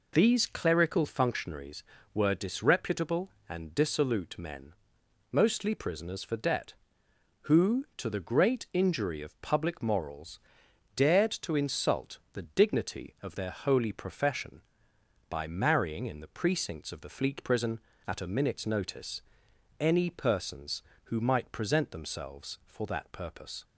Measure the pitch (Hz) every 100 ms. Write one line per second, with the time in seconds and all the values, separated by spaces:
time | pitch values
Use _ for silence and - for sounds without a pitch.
0 | _ 151 226 240 - - 165 170 165 175
1 | 151 - 123 - - 73 71 73 - -
2 | - 104 101 98 95 - 117 180 - 170
3 | 160 170 190 _ - 85 80 85 147 -
4 | 135 110 82 - 82 71 69 - _ _
5 | _ _ _ 131 220 - 202 214 - 78
6 | 85 95 - 110 165 113 - - _ _
7 | _ _ _ _ - 160 190 247 277 -
8 | 117 98 85 123 202 254 - 180 190 165
9 | 98 76 76 _ - 151 160 - 113 101
10 | 76 71 80 - _ _ _ _ _ -
11 | 139 180 214 - - 151 143 - - 85
12 | - - _ - - - 208 123 - -
13 | 65 _ 95 90 92 - - 131 113 -
14 | 92 - 143 - - - _ _ _ _
15 | _ _ _ 80 80 87 131 156 87 78
16 | 117 78 - - 175 185 - 78 - 82
17 | 87 - 135 135 - 123 113 113 _ _
18 | - 92 90 107 143 - 110 107 95 -
19 | - - _ _ _ _ _ _ 156 175
20 | 175 - 127 95 - 69 71 - _ _
21 | - 113 120 127 - - 104 151 - 85
22 | 80 - 69 71 - - _ - 110 87
23 | - - 85 - 73 - -